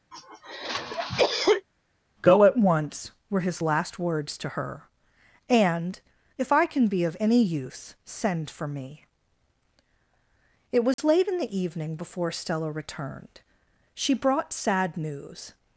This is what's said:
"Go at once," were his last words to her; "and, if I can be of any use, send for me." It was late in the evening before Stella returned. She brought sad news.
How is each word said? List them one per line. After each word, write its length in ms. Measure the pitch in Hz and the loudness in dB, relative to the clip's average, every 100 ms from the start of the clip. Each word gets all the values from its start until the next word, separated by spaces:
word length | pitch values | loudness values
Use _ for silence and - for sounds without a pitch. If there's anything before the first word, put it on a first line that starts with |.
| _ - - 392 - - - - - - - - - - - 392 _ _ _ _ _ _ | _ -20 -20 -20 -18 -14 -10 -8 -8 -10 -6 0 2 2 2 2 _ _ _ _ _ _
"Go 220 | 180 196 | 6 8
at 140 | 202 247 | 8 6
once," 540 | 196 156 151 - - _ _ | 4 4 -2 -10 -16 _ _
were 120 | 196 | -2
his 200 | 175 165 | 0 -2
last 400 | 160 156 170 - | 0 0 -2 -4
words 380 | 175 156 147 - | -2 -2 -4 -8
to 120 | 147 | -8
her; 340 | - 135 143 - _ _ _ _ _ - | -6 -8 -10 -18 _ _ _ _ _ 2
"and, 500 | 240 185 170 175 190 _ _ _ - | 4 4 0 -6 -8 _ _ _ -8
if 120 | 247 | 2
I 160 | 294 | 4
can 220 | 349 294 220 | 4 2 2
be 160 | 185 | 2
of 140 | 170 165 | 0 0
any 220 | 214 240 | 2 4
use, 540 | 208 156 131 - - - | 4 0 -6 -14 -20 -20
send 460 | - - 214 165 151 | -18 -4 -2 -2 -6
for 160 | - 147 | -8 -8
me." 380 | 143 131 156 _ _ _ _ _ _ _ _ _ _ _ _ _ _ _ _ _ | -8 -12 -18 _ _ _ _ _ _ _ _ _ _ _ _ _ _ _ _ _
It 140 | 247 | 2
was 180 | 233 262 | 2 2
late 240 | 302 330 370 | 2 4 2
in 120 | 359 | -2
the 180 | 269 196 | -2 -2
evening 380 | 180 160 156 | -4 -4 -6
before 360 | 156 175 - 170 | -8 -10 -4 -4
Stella 400 | - - 160 160 | -4 -4 -4 -4
returned. 680 | 156 - - 135 135 - - _ _ _ _ _ | -6 -10 -10 -10 -10 -18 -20 _ _ _ _ _
She 180 | - - | -6 -2
brought 400 | 254 269 277 - | 2 2 0 -4
sad 420 | - - 190 185 | -6 -2 0 0
news. 600 | 170 156 143 - - - _ _ | -4 -8 -8 -14 -16 -18 _ _